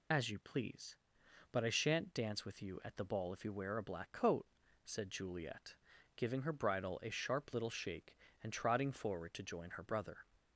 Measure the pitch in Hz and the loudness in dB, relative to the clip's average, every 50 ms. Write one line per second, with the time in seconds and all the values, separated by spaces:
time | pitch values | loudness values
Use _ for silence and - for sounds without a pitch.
0 | _ _ 160 147 120 110 104 98 _ - - 139 113 95 - - - - - _ | _ _ 4 4 4 2 -4 -6 _ -2 0 0 0 0 -6 -10 -12 -14 -14 _
1 | _ _ _ _ - - - - - _ - 123 113 117 - - - 151 156 165 | _ _ _ _ -20 -20 -20 -20 -20 _ 0 2 2 4 2 4 4 6 4 4
2 | 196 180 _ - 113 107 107 - - 104 - - 104 95 92 - - 110 - - | 2 0 _ 0 0 0 -2 -4 -6 -8 -8 -6 -6 -6 -6 -6 -8 -8 -4 -4
3 | 101 95 113 98 90 87 95 - - 110 98 101 95 95 104 113 104 - 90 82 | -2 0 0 0 0 0 -4 -2 -4 -2 -2 0 -2 0 0 -2 -2 -2 -4 -6
4 | 95 - - - - 233 160 117 - _ _ _ _ _ - _ _ - - - | -6 -8 -2 4 6 6 6 6 0 _ _ _ _ _ -20 _ _ -6 -4 -4
5 | 104 95 - - 98 92 87 87 80 65 - - _ - - _ _ - - - | -2 -2 -4 -4 -4 -4 -4 -4 -4 -6 -8 -8 _ -16 -16 _ _ -20 -20 -20
6 | - _ _ - 127 113 127 135 131 160 156 139 - 104 95 95 95 92 87 - | -20 _ _ 0 0 2 2 0 0 -2 -2 2 2 4 4 4 0 -2 -2 -2
7 | - 113 - - - - 123 147 - - - 120 113 117 - - - 98 85 - | -4 -4 -4 -2 0 2 0 0 0 0 -2 0 0 0 -2 -2 -4 -4 -4 -6
8 | - - - _ - - - _ - 117 - - - 117 120 123 139 139 127 - | -8 -14 -20 _ -20 -20 -18 _ -6 -6 -4 2 4 4 6 6 4 2 0 0
9 | - 107 95 85 82 87 - - 98 - 101 85 85 90 - - 92 - 113 107 | 0 0 0 0 -4 -6 -8 -8 -8 -6 -6 -6 -6 -6 -8 -10 -4 0 0 0
10 | 90 - 76 - - _ _ _ _ _ _ | 0 -2 -10 -12 -16 _ _ _ _ _ _